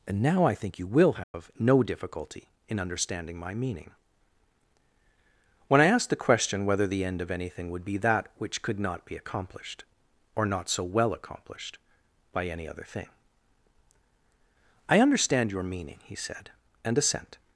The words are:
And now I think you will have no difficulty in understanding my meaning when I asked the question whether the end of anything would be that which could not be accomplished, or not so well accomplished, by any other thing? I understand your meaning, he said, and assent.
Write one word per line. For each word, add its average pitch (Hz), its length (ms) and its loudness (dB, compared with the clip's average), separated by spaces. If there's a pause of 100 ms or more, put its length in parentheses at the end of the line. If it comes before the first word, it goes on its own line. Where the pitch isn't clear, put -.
And 101 140 -2
now 175 240 4
I 113 100 2
think - 240 -10
you 90 80 -6
will 143 260 6
have - 440 -12
no 127 260 6
difficulty - 680 -8 (180)
in 107 120 -4
understanding 87 580 -6
my 87 160 -8
meaning 110 380 -6 (1800)
when 135 80 8
I 151 60 8
asked 226 240 2
the - 80 0
question 104 480 2
whether 101 200 2
the 95 200 -2
end 92 160 -4
of 87 100 -6
anything 87 400 -6
would 90 140 -8
be 98 100 -4
that 107 320 0 (100)
which - 240 -8
could 107 160 -4
not 92 280 -6
be - 100 -10
accomplished, - 680 -10 (500)
or 107 100 2
not 95 240 -2
so - 140 -2
well 101 300 2
accomplished, - 640 -14 (560)
by 90 140 -2
any 82 200 -8
other 76 180 -12
thing? - 200 -10 (1800)
I 170 100 8
understand 151 500 4
your 95 140 -4
meaning, 90 400 -8
he - 100 -16
said, - 360 -12 (340)
and 117 140 0
assent. - 400 -2 (180)